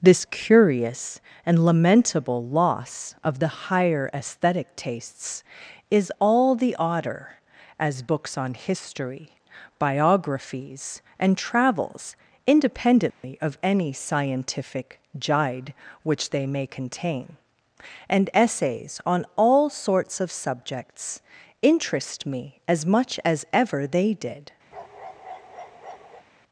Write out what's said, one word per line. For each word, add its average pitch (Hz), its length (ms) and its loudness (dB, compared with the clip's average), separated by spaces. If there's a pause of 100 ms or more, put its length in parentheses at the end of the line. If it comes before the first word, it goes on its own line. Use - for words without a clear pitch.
This 180 220 8
curious 135 960 2 (240)
and 170 180 4
lamentable 165 800 4
loss 127 680 -2 (100)
of 147 140 -2
the 151 320 -4
higher 170 460 0
aesthetic 175 600 -4
tastes - 680 -12 (480)
is 202 280 2
all 247 360 4
the 240 220 0
odder, 165 580 -4 (440)
as 147 220 -2
books 147 340 -4
on 131 200 -4
history, 143 800 -8 (420)
biographies, 143 1300 -2 (160)
and 190 180 2
travels - 800 -2 (320)
(independently 240 920 2
of 151 200 -4
any 185 320 0
scientific 135 1040 -6 (200)
jide 135 520 -2 (300)
which - 300 -2
they 139 160 -2
may 139 180 -4
contain), 135 720 -8 (720)
and 190 240 2
essays 143 720 0
on 175 200 0 (100)
all 269 340 4
sorts - 520 -2
of 180 100 -4
subjects - 880 -10 (420)
interest - 640 0
me 135 440 -8
as 160 160 0
much 214 400 0
as 165 260 0
ever 165 340 0
they 180 280 0
did. 143 400 -10 (2000)